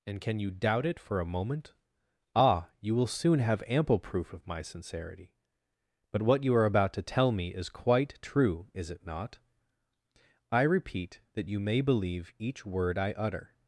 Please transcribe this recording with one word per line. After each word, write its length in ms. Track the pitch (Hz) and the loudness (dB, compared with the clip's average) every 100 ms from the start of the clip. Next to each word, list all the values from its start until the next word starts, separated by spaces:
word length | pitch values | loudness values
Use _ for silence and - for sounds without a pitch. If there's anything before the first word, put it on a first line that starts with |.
| - | -8
"And 120 | 101 | -6
can 200 | - 110 | -4 -2
you 120 | 101 | -4
doubt 340 | 95 107 113 | -2 0 2
it 140 | 160 170 | 0 -6
for 200 | - 98 | -4 -4
a 60 | |
moment? 480 | 85 87 104 151 - _ _ _ _ _ _ | -2 -2 -4 -6 -10 _ _ _ _ _ _
Ah, 340 | - 131 87 85 _ | 4 6 4 -2 _
you 160 | 104 | -2
will 120 | 113 123 | 0 0
soon 320 | - 170 156 | 0 2 4
have 240 | 113 110 - | 2 0 0
ample 320 | 131 156 107 | 0 2 2
proof 340 | - 92 82 | 2 -4 -4
of 140 | 87 - | -12 -8
my 140 | 82 | -8
sincerity. 720 | 82 87 - 82 82 82 - _ _ _ _ _ _ _ _ | -8 -12 -10 -10 -10 -14 -20 _ _ _ _ _ _ _ _
But 100 | 104 | 0
what 220 | 110 139 | 2 2
you 100 | 135 | 4
are 100 | 120 | 4
about 280 | 107 101 98 | 6 4 2
to 80 | - | -2
tell 300 | - - 131 | -4 2 2
me 220 | 104 87 | 2 -4
is 160 | 92 90 | -8 -10
quite 500 | - - 123 143 - | -4 2 2 2 -8
true, 460 | - 143 123 82 92 | -2 2 4 2 -8
is 160 | 95 82 | -12 -10
it 160 | 85 | -10
not?" 340 | - 80 110 - _ _ _ _ _ _ _ _ _ _ _ | -10 -10 -10 -14 _ _ _ _ _ _ _ _ _ _ _
"I 120 | 120 | 0
repeat 580 | 147 180 - 95 87 - _ | 2 0 -2 -8 -8 -12 _
that 140 | - 95 | -8 -4
you 120 | 104 | -4
may 220 | 101 120 | 0 0
believe 520 | 135 123 90 87 85 _ | 2 2 0 -6 -10 _
each 260 | 110 - | -10 -8
word 320 | 101 92 90 90 | -6 -2 0 0
I 140 | 98 | -2
utter." 420 | - 107 92 - _ | -2 -4 -6 -12 _